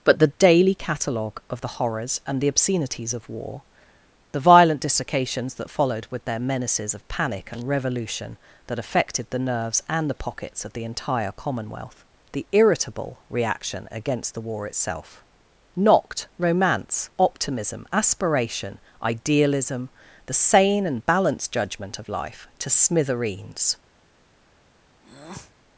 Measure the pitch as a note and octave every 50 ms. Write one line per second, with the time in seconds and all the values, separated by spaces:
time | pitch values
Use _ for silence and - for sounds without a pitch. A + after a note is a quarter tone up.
0 | _ E3+ - - D#3 D3 - _ - F3+ E3 E3+ F#3 F#3+ G3 - - - D#3 -
1 | - D3 B2 A2+ A2 A2 - - _ _ B2+ A#2+ - A#2+ - - B2 A#2 A2 A2
2 | A#2 C3+ - - _ - C#3+ C3 C#3 C#3+ C#3 - - - F#3+ F3 D#3 - - -
3 | A#2 A2+ A#2+ A#2 - - A2+ A2 - - A2+ C3 _ _ _ _ _ _ _ _
4 | _ _ _ _ _ _ - C#3+ C3+ F3 F3 F3 F3 E3 D#3 C3+ - D3 - -
5 | C3 - - C#3 C3 - - B2+ A#2 C3 - - - - - - C#3+ C3 A#2 A2+
6 | A2+ - B2+ A#2+ _ C3 A2+ A2+ B2 C3 C3+ B2+ B2 A#2 - - G#2+ G#2 - G2+
7 | _ _ - - E3 C3+ G#2 F#2+ - - - A#2 A#2+ C3 C#3+ C#3 B2+ C3 B2 B2
8 | A2+ G#2+ - - A2 A2 A2+ _ _ - - _ _ - B2 A2+ A2 - - F3+
9 | - - - - A#2 _ - B2+ C3 C3 B2 A#2 A2+ A2+ A2 - - - D#3 D#3+
10 | D#3 C#3+ B2+ _ - B2 - - - C2+ - - - G#2 _ A#2+ A2+ A2+ A2+ -
11 | - - C3 A#2+ G#2+ F#2+ - - - D3 C3 A#2 G#2+ G#2+ A2 A#2 A#2+ A#2 - _
12 | _ _ _ _ _ _ - C#3+ - _ - G#3 A3+ G#3+ E3 - - - - -
13 | - - A#2+ - _ _ B2 A#2+ A#2 G#2+ - - - - - F#2 - - - A2+
14 | G#2+ - B2+ A2+ - - - B2 A2 A2+ A2 G#2+ G#2 G#2 - - - A2 F2 D#2
15 | - - - - _ _ _ _ _ _ _ _ _ _ _ F3+ G3 A3 F#3 -
16 | - _ - - - - _ - F3 E3+ E3+ F3+ F#3+ F3 C3 G2 - - - -
17 | - - _ - F#3 F3+ - - - - C3 A#2 G2+ - F#2+ F2+ - - - G3
18 | G#3+ - - _ - E3 D3+ C3+ A#2+ A2+ - - - G2 G2+ - _ - _ -
19 | - A#2 A#2 A#2 _ D3+ D3+ D3 D3 C#3+ C#3+ C#3 C3 - C#3 B2 B2+ C3 _ -
20 | - - - - _ - E3+ - - - - G3 G3 G3 - - G3 E3+ C3+ A2+
21 | - - E3 F#3+ G3 D#3+ B2 - - - - A#2+ G#2 F#2+ - - G#2 F#2+ - -
22 | G#2+ - G2+ F2 C#2+ D#2 - - - - _ _ - C#3 - - - - F3 E3
23 | C#3+ C3+ B2+ A#2+ A#2+ A2 F#2 F#2+ G#2 G#2+ - - - - - - _ _ _ _
24 | _ _ _ _ _ _ _ _ _ _ _ _ _ _ _ _ _ _ _ _
25 | _ G#2+ A#2+ C#3 D3 E3 F#3+ - - _ _ _ _ _ _